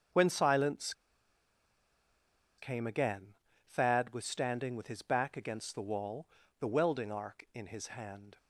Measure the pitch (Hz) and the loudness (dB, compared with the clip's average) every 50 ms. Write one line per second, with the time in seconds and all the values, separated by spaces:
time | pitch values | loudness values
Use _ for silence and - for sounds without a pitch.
0 | _ _ _ 180 180 180 - - 170 143 139 139 139 147 - - - - - _ | _ _ _ 6 6 6 4 4 4 6 6 6 4 2 0 -4 -8 -10 -10 _
1 | _ _ _ _ _ _ _ _ _ _ _ _ _ _ _ _ _ _ _ _ | _ _ _ _ _ _ _ _ _ _ _ _ _ _ _ _ _ _ _ _
2 | _ _ _ _ _ _ _ _ _ _ _ _ - - 127 117 117 117 107 151 | _ _ _ _ _ _ _ _ _ _ _ _ -8 -6 -4 -2 -2 -2 0 2
3 | 139 117 101 98 98 101 101 _ _ _ _ _ _ _ - - 131 123 120 120 | 2 2 0 -4 -10 -18 -20 _ _ _ _ _ _ _ 2 4 6 6 6 4
4 | 120 117 117 120 - - - - 135 123 123 120 135 127 123 113 104 - 117 101 | 2 0 -6 -8 -6 -6 -4 -2 -2 -2 0 -2 -4 -4 -6 -8 -8 -8 -10 -10
5 | - - 131 123 131 139 - 139 110 - 110 110 - - - 120 101 101 107 101 | -2 0 0 0 0 -2 -6 -8 -8 -6 -8 -6 -8 -8 -8 -8 -6 -4 -4 -4
6 | 101 101 107 139 170 _ _ _ _ _ _ _ 139 113 107 147 165 170 147 127 | -4 -6 -8 -10 -12 _ _ _ _ _ _ _ -4 0 2 2 2 2 0 -2
7 | 113 104 104 104 104 104 - - - _ _ 123 104 90 113 107 - - - 120 | -4 -4 -6 -6 -6 -8 -12 -16 -20 _ _ -12 -12 -10 -10 -10 -10 -10 -10 -12
8 | 110 101 98 101 101 104 101 _ _ | -10 -10 -12 -14 -16 -20 -20 _ _